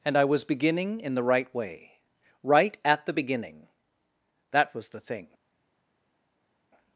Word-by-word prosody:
And 145 -1 +1
I 140 - +6
was 145 +1 +1
beginning 170 - -1
in 135 - -6
the 125 - -1
right 125 +1 +1
way 120 -5 -9 0.5
right 150 +10 +4
at 150 +1 +3
the 175 - -4
beginning. 125 - -5 0.9
That - - +3
was - - -7
the - - -15
thing. - - -11
140 Hz, 140 wpm, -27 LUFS, 125-155 Hz, 0.9 s, I